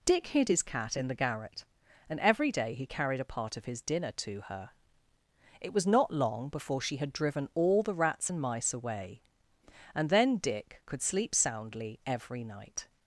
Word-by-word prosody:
Dick 355 -1 +4
hid 285 -4 +3
his 180 -3 +5
cat 115 +3 -4
in 130 -1 -2
the 130 - -3
garret, 110 -4 -3 0.4
and 155 -1 -5
every 265 +7 +5
day 115 - -1
he 135 +2 -7
carried 135 -1 -2
a - - -2
part 110 -3 -6
of 115 - -11
his 120 -1 -7
dinner 160 +3 -2
to 100 -1 -6
her. 95 -1 -10 0.9
It - - -8
was 200 -2 +3
not 240 +7 +6
long 130 -4 -1
before 140 -2 -4
she 145 - -2
had 145 0 -4
driven 145 -1 -1
all 185 +5 +5
the 215 -2 -2
rats 165 +2 +1
and 175 -3 -4
mice 120 -2 0
away; 115 -6 -7 0.7
and 155 0 0
then 235 +4 +6
Dick 105 - -4
could 140 -2 -8
sleep 200 +5 +1
soundly 110 0 +1
every 125 -1 -5
night. 105 -2 -9
135 Hz, 190 wpm, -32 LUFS, 115-175 Hz, 0.9 s, not